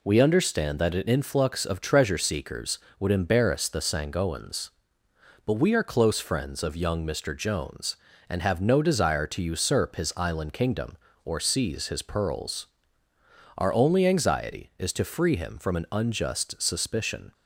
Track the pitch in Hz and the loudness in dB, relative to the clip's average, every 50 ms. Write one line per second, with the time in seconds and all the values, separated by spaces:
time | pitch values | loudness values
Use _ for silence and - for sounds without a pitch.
0 | _ 202 - 113 135 151 170 185 175 - - - 78 73 73 73 85 87 82 92 | _ 6 6 6 6 6 6 4 2 2 -2 -2 -2 0 0 0 0 2 2 0
1 | - 107 123 143 139 - - 139 131 131 - - - - 98 92 - - - 139 | 0 2 0 0 0 0 0 0 0 0 0 -4 -4 -4 -4 -6 -2 4 4 4
2 | 135 98 90 78 - - 80 73 - - - 58 57 - - - _ - _ _ | 6 4 2 -2 -2 -2 -4 -4 -6 -8 -10 -8 -6 -8 -8 -10 _ -20 _ _
3 | 98 98 101 98 90 82 110 120 120 98 69 - - - - 80 - - - 78 | 2 2 2 2 4 4 4 4 6 4 2 0 -4 -4 -4 -4 -4 -2 -4 -4
4 | 73 73 - 87 98 92 73 58 53 - - - - - _ _ _ _ _ _ | -4 -4 -2 -2 -2 -2 -4 -6 -10 -10 -10 -10 -10 -10 _ _ _ _ _ _
5 | _ _ _ _ _ - - _ _ - 107 107 135 202 226 226 208 - - 120 | _ _ _ _ _ -20 -20 _ _ -2 2 2 4 4 4 2 0 2 4 4
6 | 113 110 104 - - - 90 76 67 71 69 - - 80 76 85 87 85 82 82 | 6 6 4 2 -2 -2 -4 -4 -4 -6 -6 -6 -6 -4 -4 -2 -2 0 0 0
7 | 80 78 76 - - 80 73 69 - 107 104 82 67 - - - - - - _ | -2 -4 -4 -4 -6 -8 -8 -4 -4 -2 -2 -2 -4 -8 -10 -8 -8 -8 -8 _
8 | _ - - - _ _ - 92 80 98 95 85 95 110 127 147 156 170 151 104 | _ -20 -20 -20 _ _ -6 0 0 0 0 2 2 4 4 4 4 2 2 2
9 | 87 78 78 76 78 - - - 87 82 82 - - - 147 123 82 - - - | 2 2 2 0 -4 -4 -4 -4 -4 -4 -2 -2 0 2 2 2 2 0 -4 -6
10 | 82 - - - 87 87 82 80 78 76 - - 123 131 107 - 65 60 - - | -6 -4 -4 -4 -4 -2 -2 -4 -6 -8 -4 -2 -2 -2 0 -4 -6 -8 -10 -18
11 | _ _ _ _ _ - 82 76 - - - 135 127 92 69 69 - - 76 71 | _ _ _ _ _ -6 -6 -2 -2 0 0 0 0 0 -2 -6 -6 -6 -6 -8
12 | - - - 104 101 85 65 - - - - - - _ _ _ _ _ _ _ | -8 -4 -2 -2 -2 -2 -2 -4 -6 -8 -10 -10 -12 _ _ _ _ _ _ _
13 | _ _ _ _ _ _ _ - - - - - 92 95 - 110 127 156 180 190 | _ _ _ _ _ _ _ -20 -20 -20 -6 -2 -2 0 4 4 4 4 4 4
14 | 185 185 190 175 123 90 73 60 57 57 57 - - - _ _ 92 90 - - | 4 4 4 4 2 2 0 0 -2 -8 -10 -12 -16 -18 _ _ -4 -4 -2 -2
15 | 98 - - - 170 175 151 85 82 - - - - 98 90 85 82 _ - 107 | -4 -4 0 0 2 2 2 0 -2 -8 -10 -6 -4 -2 -2 -2 -2 _ -2 0
16 | 113 117 104 - 80 65 - - - - - - - - 92 85 - - - 113 | 0 0 0 -2 -2 -2 -2 -4 -6 -6 -6 -4 -4 -4 -2 -2 -4 -2 -2 -2
17 | - - - 55 50 50 _ _ _ | -2 -4 -6 -8 -12 -16 _ _ _